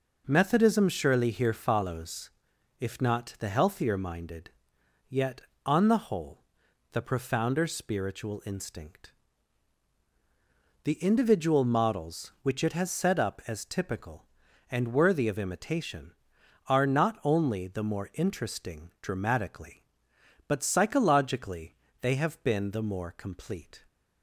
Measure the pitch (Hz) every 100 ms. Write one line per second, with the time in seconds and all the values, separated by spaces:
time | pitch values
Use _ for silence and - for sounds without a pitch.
0 | _ _ - 147 196 240 220 220 190 -
1 | 143 131 120 107 120 110 - 107 92 82
2 | 85 - - _ _ _ _ _ 117 -
3 | 123 117 120 - 107 107 190 - 131 95
4 | 92 85 82 82 - _ _ _ _ _
5 | _ 131 131 127 - _ - 156 214 220
6 | - 95 76 - _ _ _ _ _ 120
7 | - 123 - 123 117 135 165 - - 104
8 | 95 - 107 104 104 98 - - 78 _
9 | - _ _ _ _ _ _ _ _ _
10 | _ _ _ _ _ _ _ _ - -
11 | 180 226 226 202 160 151 123 117 113 95
12 | 80 - - _ 135 131 160 165 180 -
13 | 180 170 104 - - 107 - - - 110
14 | - 85 _ _ _ _ _ 123 120 127
15 | 175 165 110 101 95 90 - 165 - 82
16 | 76 _ _ _ _ _ - 135 139 135
17 | 175 - 147 160 147 101 92 107 107 101
18 | 98 - 185 - 110 - 92 78 82 _
19 | - 95 104 127 92 - 80 - _ _
20 | _ _ _ _ _ 143 - 180 214 277
21 | 202 143 135 127 104 87 80 _ _ _
22 | 123 131 160 - 135 101 101 104 110 95
23 | 85 - 101 90 - 90 - - _ _
24 | _ _